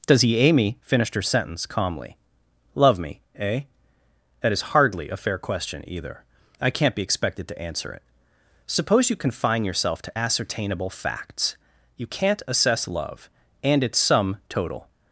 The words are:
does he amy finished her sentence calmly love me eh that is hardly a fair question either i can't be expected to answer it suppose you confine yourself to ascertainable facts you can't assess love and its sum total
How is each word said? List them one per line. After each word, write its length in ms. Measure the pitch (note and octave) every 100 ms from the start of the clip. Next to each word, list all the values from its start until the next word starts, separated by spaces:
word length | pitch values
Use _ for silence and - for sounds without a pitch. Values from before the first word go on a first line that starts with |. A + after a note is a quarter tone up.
| -
does 140 | C3+
he 160 | A#2 A2+
amy 400 | C#3+ D3+ G#2 B2
finished 340 | - B2+ A2+
her 60 | G#2
sentence 440 | - A#2+ C#2+ E2+
calmly 520 | - - F#2 D#2 G#1+ - _ _ _ _ _
love 220 | - C#3 F#2
me 240 | D#2 - _
eh 260 | - G2+ B2 C#3+ _ _ _ _ _ _ _
that 100 | A#2
is 100 | G2+ -
hardly 360 | D#3 C3+ F#2 D2
a 80 | G2
fair 200 | A2 F#2
question 460 | - F#2 - D2 -
either 360 | F2 D2 - _ _ _ _
i 100 | C3
can't 240 | - C#3+
be 60 | -
expected 460 | F#2 - G2+ - F2
to 140 | -
answer 300 | E2+ - -
it 120 | - _ _ _ _ _ _ -
suppose 420 | - D#3+ A3 B3+
you 60 |
confine 500 | G3+ C3+ - A#2 A2+
yourself 360 | G2+ F#2 F2+ E2
to 160 | - A2+
ascertainable 720 | A#2 - A2 - G2+ F2+ F#2
facts 680 | - - A1+ - - - - _ _ _ -
you 100 | A2+
can't 360 | - G3 G#3 -
assess 420 | B2+ B2+ A2+ -
love 420 | E2 D2 - - _ _ _
and 180 | C#3 C#3+
its 160 | B2 -
sum 400 | - C3+ G2 G2 _
total 400 | - E2 A#1+ - _ _